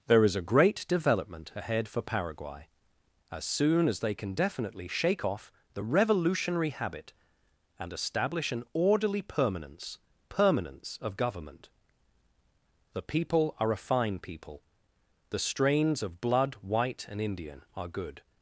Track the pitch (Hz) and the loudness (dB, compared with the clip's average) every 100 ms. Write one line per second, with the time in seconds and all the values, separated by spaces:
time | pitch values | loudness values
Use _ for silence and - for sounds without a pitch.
0 | - 117 107 92 87 123 185 - - 180 | 6 6 8 2 2 6 6 2 -2 0
1 | 156 107 85 82 80 - - 113 113 120 | 2 2 0 -12 -10 -10 -2 -2 0 -4
2 | - 107 85 80 73 71 - _ _ _ | -2 -2 -2 -6 -10 -12 -16 _ _ _
3 | _ _ _ 82 - - 147 165 160 95 | _ _ _ -10 -6 2 4 4 2 2
4 | 110 104 101 98 196 - 110 95 90 - | -2 -2 -4 -2 -2 -2 -6 -6 -8 -2
5 | 170 190 95 101 - _ _ 101 107 160 | 0 0 -2 -4 -10 _ _ -8 0 2
6 | 214 202 165 185 - 175 156 - 104 82 | 4 4 2 0 -2 -2 -2 -2 -6 -6
7 | - _ _ _ _ _ _ _ 87 85 | -14 _ _ _ _ _ _ _ -8 -6
8 | - 110 127 170 - 120 120 160 185 208 | -4 -2 0 -2 -2 -4 -4 0 4 4
9 | 208 202 - - 127 90 71 76 - - | 2 -2 -2 0 2 0 -8 -12 -14 -14
10 | _ _ _ - 202 139 80 67 - - | _ _ _ 2 4 4 -2 -10 -14 -6
11 | 110 98 120 92 76 69 - _ _ _ | -6 -2 -2 -2 -12 -16 -20 _ _ _
12 | _ _ _ _ _ _ _ _ _ - | _ _ _ _ _ _ _ _ _ -10
13 | - 160 165 165 156 - 110 104 - 127 | -4 -4 2 2 0 0 0 0 0 0
14 | 113 92 - 80 - 73 _ _ _ _ | 2 -2 -8 -12 -12 -16 _ _ _ _
15 | _ _ _ 101 - - 135 147 156 147 | _ _ _ -4 -4 2 4 4 2 0
16 | 98 87 120 123 135 117 95 107 127 - | -4 -4 2 2 2 -4 -2 0 0 -4
17 | - 104 107 95 76 69 _ - 87 98 | -10 -4 -4 -4 -8 -12 _ -10 -6 -6
18 | 82 69 _ _ | -8 -10 _ _